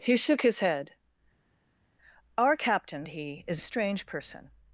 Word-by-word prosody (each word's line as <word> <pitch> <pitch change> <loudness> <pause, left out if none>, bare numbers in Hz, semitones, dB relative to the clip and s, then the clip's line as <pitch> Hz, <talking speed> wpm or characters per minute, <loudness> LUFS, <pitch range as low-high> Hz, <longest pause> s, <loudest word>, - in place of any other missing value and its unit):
He 245 0 +4
shook 290 +5 +4
his 235 -4 +5
head." 160 -8 -1 1.4
Our 260 +6 +5
captain," 190 - -2
he," 150 -1 -11
is 165 -2 +1
strange 200 +2 -1
person. - - -5
200 Hz, 125 wpm, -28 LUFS, 155-245 Hz, 1.4 s, his